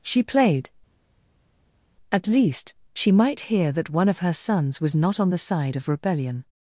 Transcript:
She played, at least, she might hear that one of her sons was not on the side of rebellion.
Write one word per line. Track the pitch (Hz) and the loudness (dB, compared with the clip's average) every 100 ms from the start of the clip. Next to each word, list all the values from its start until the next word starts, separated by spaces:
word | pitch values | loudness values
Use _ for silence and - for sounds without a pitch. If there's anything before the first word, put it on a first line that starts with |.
She | - 247 | 0 -2
played, | 240 269 247 139 - _ _ _ _ _ _ _ _ _ _ _ _ _ - | 0 2 2 2 -4 _ _ _ _ _ _ _ _ _ _ _ _ _ -2
at | 196 214 | -2 2
least, | 247 208 127 - - - | 2 2 0 -10 -18 -14
she | - 208 | -2 4
might | 196 247 294 - | 4 4 -2 -2
hear | 214 160 | 0 0
that | 147 156 | -2 -2
one | 151 196 | 0 0
of | 185 | 0
her | 175 | -2
sons | 160 - 202 139 135 | -2 -2 0 -2 -2
was | 156 | -2
not | 156 175 202 | 0 0 0
on | 190 | 0
the | 175 | 0
side | - 175 135 131 | -2 -2 -2 -4
of | 143 | -4
rebellion. | 147 196 156 127 127 - _ | -4 -2 -2 -4 -8 -12 _